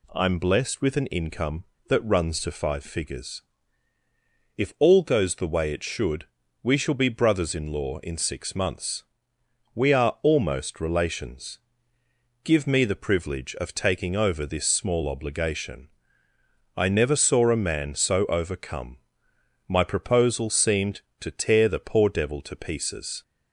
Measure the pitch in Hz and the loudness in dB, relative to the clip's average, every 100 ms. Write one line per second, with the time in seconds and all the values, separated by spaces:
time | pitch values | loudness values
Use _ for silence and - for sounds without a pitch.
0 | _ - 92 90 90 98 131 - 139 - | _ -2 0 2 2 2 0 -2 0 0
1 | 139 87 - - 78 80 - _ _ 131 | -2 -4 -4 -4 -4 -4 -12 _ _ -2
2 | 113 95 82 80 78 - 78 71 - - | 2 2 2 -2 -6 -4 -4 -4 -6 -8
3 | 73 64 60 - _ _ _ _ _ _ | -8 -10 -12 -16 _ _ _ _ _ _
4 | _ _ _ _ _ - 104 _ 165 190 | _ _ _ _ _ -6 -6 _ 6 6
5 | 165 120 95 - 87 82 78 73 - - | 4 0 0 -2 -2 -2 -2 -4 -8 -4
6 | 95 78 - _ _ _ 113 143 - 131 | -2 -4 -10 _ _ _ 0 0 0 0
7 | 131 113 117 92 82 82 76 76 67 73 | -2 2 2 2 -2 -4 -6 -4 -6 -8
8 | 82 85 - - - 95 92 - - - | -8 -6 -6 -6 -8 -4 -4 -4 -10 -10
9 | _ _ _ _ _ _ _ 113 139 135 | _ _ _ _ _ _ _ 0 2 4
10 | 117 - 151 156 87 67 - - 80 85 | 2 2 2 4 2 -2 -6 -6 -2 0
11 | 87 - 60 65 - - _ _ _ _ | 0 -4 -10 -12 -16 -18 _ _ _ _
12 | _ _ _ _ - 160 143 135 117 95 | _ _ _ _ 2 2 4 2 2 0
13 | - 95 76 69 65 - 87 - 101 92 | 2 0 0 -8 -8 -8 -8 -2 0 0
14 | 90 98 107 80 73 78 - - 101 85 | -2 0 0 0 -4 -4 -2 -2 0 -2
15 | 73 69 73 73 82 76 - 60 - _ | -2 -4 -6 -4 -4 -4 -10 -14 -20 _
16 | _ _ _ _ _ _ _ - 92 101 | _ _ _ _ _ _ _ -2 2 2
17 | 123 147 - 127 117 117 92 76 71 73 | 2 2 2 4 4 4 0 -2 -4 -4
18 | - 95 101 85 82 92 - 71 62 62 | 0 0 2 -2 -2 -8 -8 -8 -8 -16
19 | _ _ _ _ _ _ - 90 104 92 | _ _ _ _ _ _ 0 2 2 -2
20 | - 120 123 117 113 - - 101 98 98 | 2 4 4 2 -2 0 2 2 0 -6
21 | _ _ - - - 110 110 87 - 110 | _ _ -12 -6 4 6 6 2 0 4
22 | 104 92 73 73 - - - 76 - - | 4 2 -4 -6 -10 -12 -8 -6 -6 -8
23 | - - _ _ _ | -12 -14 _ _ _